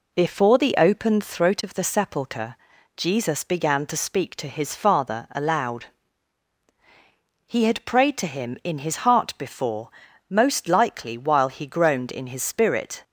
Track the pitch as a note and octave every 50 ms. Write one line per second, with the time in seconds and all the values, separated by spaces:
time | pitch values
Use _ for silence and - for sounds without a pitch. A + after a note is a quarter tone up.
0 | _ _ _ E3+ F3 - - - G3+ G3+ A#3+ C4+ C#4+ C4 - - D#3+ F3+ G#3 _
1 | - A3+ G#3+ G#3 - - - - E3+ F3+ G3+ - - F#3+ - - F3 - - G#3+
2 | G3 _ - D3 C3 _ - A#2+ A2 A2+ A#2 _ _ _ _ _ _ _ _ -
3 | - E3+ G3 A#3 - - D3 - - _ F3+ E3+ D#3 D3+ C#3+ C#3 D3 - - D3+
4 | - - - G3 E3 - - - - C#3 - D3+ D3 - - - - G#3 F#3+ D3
5 | C3 - A2 A2+ - _ - C#3+ C#3+ D#3 D#3+ D3+ C3 A#2+ A#2+ A#2+ - - _ _
6 | _ _ _ _ _ _ _ _ _ _ _ _ _ _ _ _ _ _ _ _
7 | _ _ _ _ _ _ _ _ _ _ - A#3+ A3 A3 A#3 - _ - - B3+
8 | C4+ D4 C4+ - - D#3+ C3 C#3+ B2 A#2 B2 - _ F3+ D#3+ C#3+ C#3 D#3+ D#3 -
9 | - B3 B3 A3+ - - - _ C#3+ - - - C3+ A#2+ A2 G#2+ A2+ - _ -
10 | - _ _ _ _ _ F#3 G#3 B3 C#4+ - - - E3+ F3 F#3+ A#3 A3+ _ -
11 | - A#2 A#2 A#2 C3 D#3 D3+ C#3+ C3 C3 - - D3+ C3+ - E3+ E3+ D#3+ C#3+ B2+
12 | B2+ B2 - - C3 B2+ C3 B2+ - - - - A3+ G3 C3+ G#2+ - _ - -
13 | - _